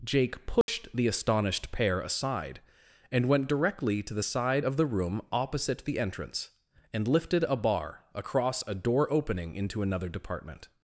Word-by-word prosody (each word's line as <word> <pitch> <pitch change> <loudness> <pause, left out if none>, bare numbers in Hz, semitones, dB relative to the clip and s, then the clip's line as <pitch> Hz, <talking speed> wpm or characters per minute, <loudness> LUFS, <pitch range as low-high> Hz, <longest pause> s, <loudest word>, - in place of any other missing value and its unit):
Jake 125 +2 +1
pushed 230 -1 +1
the 120 -1 +3
astonished 110 -3 +1
pair - - +2
aside, - - -2 0.5
and 125 -1 +3
went 140 -1 +4
directly 145 - +1
to 105 - -9
the 105 0 -2
side 125 +7 +1
of 130 +1 0
the 160 - +5
room 100 -3 -1
opposite 130 +1 -1
the 145 - -2
entrance 95 - -4 0.4
and 110 0 -1
lifted 165 +4 +3
a 135 - +1
bar 105 - -1
across 130 -1 0
a 105 - -3
door 120 +10 +2
opening 90 - -1
into 100 +2 -3
another 95 -2 -1
department. 85 - -9
125 Hz, 160 wpm, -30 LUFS, 105-140 Hz, 0.5 s, the